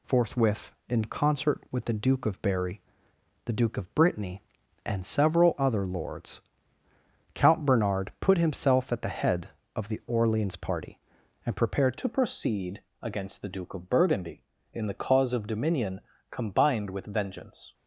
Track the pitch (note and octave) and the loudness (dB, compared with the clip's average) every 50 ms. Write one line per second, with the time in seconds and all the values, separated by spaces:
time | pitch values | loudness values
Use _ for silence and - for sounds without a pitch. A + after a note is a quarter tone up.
0 | _ - C3 B2 A#2 - - B2 A2+ G#2+ G#2 - - - _ _ _ - A#2+ A2+ | _ 2 2 2 2 2 2 2 2 2 2 0 -6 -18 _ _ _ -2 -2 -2
1 | A2 - - - D3 D3 D3 - - D3+ - - - _ - B2 - - A2 G#2 | -2 -2 -2 0 0 0 0 2 0 0 0 -2 -6 _ -6 -4 -2 -2 -4 0
2 | - C3 C#3 B2+ - A2 F#2+ - - G2 F#2+ F#2 F#2 F#2 G2 - _ _ _ _ | 2 2 2 2 0 -4 -4 -2 -2 -2 0 0 -2 -4 -6 -8 _ _ _ _
3 | _ _ _ _ _ _ _ _ _ - A2 G#2+ A#2+ A2+ - - F#2 - _ D3 | _ _ _ _ _ _ _ _ _ -4 0 2 2 2 0 -4 -6 -2 _ 4
4 | D#3+ F3 - A2 G#2 F2+ F#2 F#2+ _ _ _ _ _ _ _ _ _ - G2+ F#2+ | 4 4 4 -2 -6 -6 -6 -10 _ _ _ _ _ _ _ _ _ -4 -4 -2
5 | F#2 - - - D3 D#3 D#3+ E3+ F3 E3+ - - C3+ C3+ A2+ G2+ G2 F#2 F#2 F2 | -2 -2 0 2 2 2 4 4 4 4 4 2 0 0 2 0 -2 -2 -2 -4
6 | D#2 C#2+ D#2 E2 - - - - _ _ _ _ _ _ _ _ _ _ _ _ | -4 -6 -8 -8 -8 -10 -12 -12 _ _ _ _ _ _ _ _ _ _ _ _
7 | _ _ _ _ _ _ _ - - D3 D#3+ D#3 D#3+ C3+ C3 A#2 G#2+ G2+ G2 F#2+ | _ _ _ _ _ _ _ 4 6 6 6 6 2 2 4 4 4 2 0 0
8 | G2 - - _ - - G3 F3 E3+ D#3+ C#3+ - - C#3 B2+ C3 - - D3+ C#3 | -2 -6 -8 _ 2 2 2 4 2 0 0 0 2 4 4 2 2 -2 -6 -4
9 | - G#2 - - - B2 F#2 F2 F2 - _ _ _ _ _ - G2+ G#2+ A2+ - | -4 -6 -4 -2 0 0 0 0 -4 -10 _ _ _ _ _ -6 -4 -4 -6 -8
10 | _ - B2 A2+ A#2 A2+ A2 A2 G#2+ G2 - - - - F2 E2 - - - _ | _ -2 0 2 2 2 2 0 0 -2 -4 -6 -4 -4 -4 -4 -4 -10 -16 _
11 | _ _ _ _ _ _ _ _ _ A#2+ G#2+ - A#2+ - - - C#3 C3 B2 - | _ _ _ _ _ _ _ _ _ -6 0 2 0 2 2 2 2 2 0 -2
12 | - A#3 - - B3+ - - - - - G#2+ G2+ F#2 F2+ - - _ _ _ _ | -6 -2 0 0 0 0 -2 -2 0 0 0 0 -2 -4 -6 -8 _ _ _ _
13 | - A#2 G2 G#2 G2 G2 - - - G2 F#2 F#2+ F2+ _ - F2 F2+ _ B2 C3 | -8 -6 -6 -6 -6 -6 -8 -8 -8 -8 -6 -6 -8 _ -8 -10 -4 _ 2 2
14 | F3+ F3 C#3+ G2+ F2 E2 D2+ _ _ _ _ _ _ _ _ A#2 G#2+ G#2 G2 _ | 4 4 2 0 -2 -6 -10 _ _ _ _ _ _ _ _ -4 -4 -4 -4 _
15 | - - C3 C3+ C3+ B2 B2 A#2 G#2 G#2 A2+ G#2+ C3 D#3+ E3+ C#3+ A2 F#2+ F#2+ F#2+ | 0 2 2 2 4 2 -2 -4 -2 -4 -4 -2 -2 -2 0 0 -2 -4 -4 -8
16 | _ _ _ _ _ _ - - A#2 G#2 - C3+ C#3+ D3+ B2+ A2 G#2 F#2+ F#2 G2 | _ _ _ _ _ _ -6 -4 -4 -2 2 2 2 2 2 -2 -4 -4 -6 -8
17 | - A2 G2+ G#2+ G2+ G2 F#2 - - G2 - - - - _ _ _ | -8 -4 -4 -4 -4 -4 -8 -12 -14 -14 -16 -16 -16 -18 _ _ _